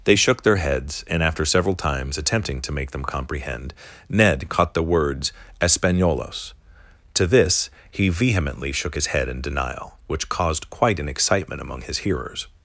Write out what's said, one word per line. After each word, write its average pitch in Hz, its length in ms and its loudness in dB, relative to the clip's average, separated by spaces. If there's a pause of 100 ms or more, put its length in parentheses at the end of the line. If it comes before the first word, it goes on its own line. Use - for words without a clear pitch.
They 101 120 6
shook 127 260 2
their 107 140 6
heads, 71 520 -2
and 82 140 0
after 80 220 0
several 92 320 2
times 67 420 -4
attempting 76 440 -2
to 73 100 -6
make 67 200 -6
them 67 120 -6
comprehend, 67 720 -6 (340)
Ned 95 400 4
caught - 260 2
the 82 80 2
words 73 500 0 (280)
Espanolos. 87 920 2 (600)
To 95 120 2
this 90 420 4 (220)
he 98 180 2
vehemently 82 600 0
shook 73 240 -6
his 73 160 -2
head 65 220 0
in 64 100 -6
denial, 65 540 -4 (140)
which 78 200 -4
caused 82 420 -2
quite 107 300 2
an 73 80 -4
excitement 71 540 -2
among 65 200 -10
his - 180 -8
hearers. - 480 -4 (160)